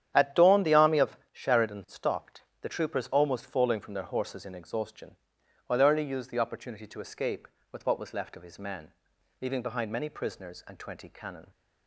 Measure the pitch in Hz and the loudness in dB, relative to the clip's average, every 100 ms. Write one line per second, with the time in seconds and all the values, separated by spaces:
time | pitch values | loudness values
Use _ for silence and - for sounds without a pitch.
0 | _ 139 139 - 180 202 175 151 156 156 | _ 2 4 6 8 8 6 6 6 4
1 | 131 - _ - - 120 110 104 92 - | 2 -2 _ -8 2 2 2 -4 -14 -4
2 | 151 95 _ - _ _ 117 - 156 135 | -2 -2 _ -20 _ _ -10 -4 -2 -2
3 | - 139 147 127 - 131 123 110 104 98 | 0 0 2 -2 -4 0 2 0 -4 -8
4 | 90 120 104 98 98 92 85 113 104 - | -4 -4 -4 -8 -12 -14 -6 -6 -6 -10
5 | 85 _ _ _ _ _ _ 123 143 156 | -20 _ _ _ _ _ _ 4 4 4
6 | 147 135 120 120 117 117 131 107 107 110 | -2 -6 -4 -4 -4 -4 -12 -12 -12 -12
7 | 98 - 131 101 - _ _ - - - | -12 -4 -4 -4 -10 _ _ -6 -4 -4
8 | 104 104 95 90 87 - 101 92 78 _ | -4 -6 -8 -12 -18 -12 -8 -8 -12 _
9 | _ _ _ _ 127 131 117 120 110 120 | _ _ _ _ -6 -4 -4 -4 -4 -4
10 | 147 - 117 - 92 90 - 95 - 90 | -6 -6 -8 -6 -14 -14 -18 -14 -12 -12
11 | 87 - 101 87 95 _ _ _ | -14 -12 -12 -12 -18 _ _ _